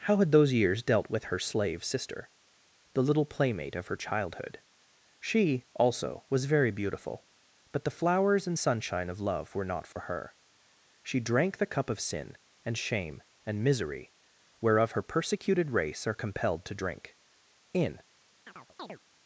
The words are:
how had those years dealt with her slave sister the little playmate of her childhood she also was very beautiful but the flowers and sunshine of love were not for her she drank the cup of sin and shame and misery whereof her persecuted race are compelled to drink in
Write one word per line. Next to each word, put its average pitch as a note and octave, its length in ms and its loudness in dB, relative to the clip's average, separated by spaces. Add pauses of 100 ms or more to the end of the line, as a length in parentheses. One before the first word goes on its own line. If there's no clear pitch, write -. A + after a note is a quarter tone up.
how G#3 120 4
had F#3+ 140 4
those D3 200 8
years G#2+ 300 4
dealt A2+ 300 2
with A2 140 -2
her - 120 -2
slave F2+ 460 -2
sister - 480 -6 (640)
the C3 80 2
little D3 240 4
playmate G2 500 -2
of F2+ 120 -6
her - 100 -2
childhood - 600 -6 (600)
she D#3+ 540 2
also - 560 0
was C3+ 160 2
very C#3+ 240 4
beautiful - 560 -6 (440)
but - 140 -4
the D3+ 60 0
flowers F#3+ 580 2
and E3+ 100 -2
sunshine G#2+ 540 -2
of F#2+ 100 -8
love F2+ 360 -2
were G2 80 -2
not F2+ 240 -4
for - 140 -12
her - 340 -8 (680)
she - 160 -4
drank A#2+ 400 0
the G3+ 80 0
cup - 240 -4
of G#2+ 100 -4
sin - 380 -8 (260)
and A#2 140 -4
shame F2+ 460 -4 (200)
and G#2+ 200 -4
misery E2 480 -2 (480)
whereof A2 320 4
her G#2 100 0
persecuted F3 720 0
race E2 340 -2
are A2 80 0
compelled F#2+ 520 -2
to G2+ 100 -10
drink F2+ 400 -8 (580)
in A#2+ 260 0 (1300)